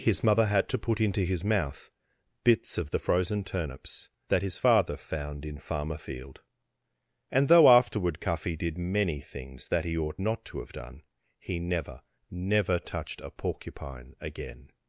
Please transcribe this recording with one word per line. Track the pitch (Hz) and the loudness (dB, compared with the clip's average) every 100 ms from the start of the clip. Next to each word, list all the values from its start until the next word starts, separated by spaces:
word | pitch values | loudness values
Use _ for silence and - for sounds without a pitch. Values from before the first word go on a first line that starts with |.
His | - 98 | 0 2
mother | 110 107 107 | 2 4 4
had | 101 - | 2 0
to | - | -4
put | - 110 | -2 0
into | 107 98 | 2 2
his | 87 90 | 0 0
mouth | 98 107 71 - - _ _ _ _ _ | 0 0 0 -6 -20 _ _ _ _ _
bits | 120 113 - - | 2 2 2 -4
of | 78 | -2
the | - | -2
frozen | - 90 87 104 | 2 0 2 -2
turnips | 95 90 76 65 - - - _ _ | -2 -4 -4 -6 -12 -12 -14 _ _
that | 92 | 0
his | 95 - | 0 0
father | 127 110 90 71 | 4 4 2 -6
found | - 78 73 73 | -6 -6 -4 -6
in | 76 73 | -8 -10
Farmer | - 78 76 76 | -4 -4 -2 -6
field. | - 64 67 - _ _ _ _ _ _ _ _ _ | -6 -8 -10 -16 _ _ _ _ _ _ _ _ _
And | 131 139 | 0 6
though | 170 143 | 8 10
afterward | 123 - 104 87 80 | 8 6 0 0 0
Cuffy | - 82 90 80 | -2 -2 -2 -2
did | 85 82 | -2 -2
many | 87 101 95 71 | -2 0 0 -2
things | - - 67 65 - | -6 -10 -10 -14 -2
that | 87 | -2
he | 85 82 | 0 -2
ought | 78 - | -2 -2
not | 101 113 | -4 -4
to | - 71 | -6 -8
have | 60 | -8
done, | - 62 65 _ _ _ _ | -10 -10 -14 _ _ _ _
he | - 85 | -6 -4
never, | 87 87 73 65 _ _ _ | 0 -2 -4 -14 _ _ _
never | 90 95 104 98 87 | -6 0 0 2 -2
touched | - 85 76 - | 0 -6 -6 -10
a | 71 | -12
porcupine | - 92 - - - 71 65 62 - | -4 -4 -4 -10 -10 -10 -10 -14 -10
again. | 78 76 67 62 67 _ | -10 -8 -10 -10 -18 _